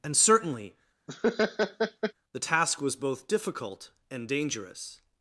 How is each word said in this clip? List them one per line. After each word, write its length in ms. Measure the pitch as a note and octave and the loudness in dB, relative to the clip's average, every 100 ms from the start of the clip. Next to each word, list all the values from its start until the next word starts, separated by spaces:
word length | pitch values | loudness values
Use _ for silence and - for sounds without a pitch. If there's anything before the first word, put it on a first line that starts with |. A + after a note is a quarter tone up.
And 120 | D3+ | 2
certainly, 600 | D3 - A3 F3 A#2+ G#2 _ _ _ - - A3+ A3+ G#3+ - G#3+ - A3 _ G#3 _ _ | 4 8 6 4 -6 -8 _ _ _ -18 -2 0 2 0 0 -4 -2 -4 _ -6 _ _
the 60 | B2 | -10
task 420 | - E3 E3 - | 0 2 2 0
was 140 | C#3+ | -2
both 320 | B2 C3+ B2+ - | -2 -4 -4 -2
difficult 640 | G#3+ G3 D#3 A2 G2 - _ _ | -2 -2 -6 -10 -12 -18 _ _
and 180 | C3 A#2 | -12 -2
dangerous. 720 | C#3+ D3 A#2 F#2 F#2 - - _ _ | -2 -2 -4 -10 -14 -14 -16 _ _